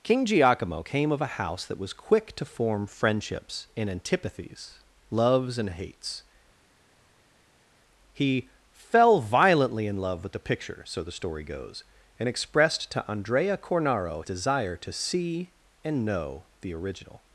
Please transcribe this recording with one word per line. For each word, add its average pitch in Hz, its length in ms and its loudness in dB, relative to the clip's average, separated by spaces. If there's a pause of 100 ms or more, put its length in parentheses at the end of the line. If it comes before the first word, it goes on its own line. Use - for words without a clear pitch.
King 254 220 4
Giacomo 127 560 4
came 147 320 -2
of 147 100 0
a 135 180 -6
house 90 260 -4
that - 140 -8
was 95 140 -8
quick - 440 0
to 151 80 -6
form 107 420 -2
friendships - 880 -2
and 110 140 -4
antipathies, - 960 -6 (260)
loves 123 480 2
and 101 120 -2
hates. - 520 -12 (1900)
He 135 380 0 (220)
"fell 233 480 6
violently 123 680 4
in 101 120 -2
love 92 260 -2
with 95 80 -8
the 110 80 -8
picture," - 480 -6
so 90 160 -6
the 85 80 -10
story 78 320 -8
goes, 69 400 -12 (340)
and 113 100 -2
expressed - 640 2
to - 160 -6
Andrea 123 500 0
Cornaro 107 680 -2
desire 95 540 -2
to - 160 -12
see 175 580 -4 (320)
and 147 220 0
know 80 400 -4 (160)
the 92 120 -8
original. 92 520 -10 (100)